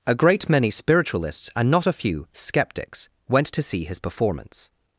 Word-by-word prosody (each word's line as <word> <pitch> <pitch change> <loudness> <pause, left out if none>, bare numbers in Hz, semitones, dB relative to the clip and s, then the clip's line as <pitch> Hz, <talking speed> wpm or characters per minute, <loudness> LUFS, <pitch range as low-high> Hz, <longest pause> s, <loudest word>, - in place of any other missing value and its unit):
A 120 - +3
great 175 - +3
many 135 -9 +3
spiritualists 120 - +1
and 120 +2 +1
not 175 +4 +3
a 185 - +2
few 75 - -5
"skeptics" - - -1 0.2
went 135 +4 +3
to 155 - 0
see 95 - +1
his - - -6
performance. - - -5
130 Hz, 170 wpm, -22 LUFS, 105-165 Hz, 0.2 s, A